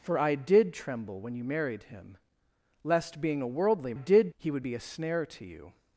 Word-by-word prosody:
For 170 Hz, -2 st, -1 dB
I 150 Hz, -1 st, +2 dB
did 195 Hz, +10 st, +5 dB
tremble 110 Hz, -8 st, -9 dB
when 120 Hz, +2 st, -9 dB
you 120 Hz, -, -8 dB
married 135 Hz, -5 st, -3 dB
him, -, -, -19 dB, 0.7 s
lest 165 Hz, 0 st, 0 dB
being 150 Hz, -4 st, -1 dB
a 125 Hz, -, -3 dB
worldly 160 Hz, -, 0 dB
did, 195 Hz, -, +5 dB
he 160 Hz, -, -6 dB
would 140 Hz, -3 st, -4 dB
be 125 Hz, -2 st, -6 dB
a -, -, -6 dB
snare 160 Hz, +4 st, -4 dB
to -, -, -16 dB
you." 85 Hz, -4 st, -17 dB
145 Hz, 200 wpm, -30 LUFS, 120-170 Hz, 0.7 s, did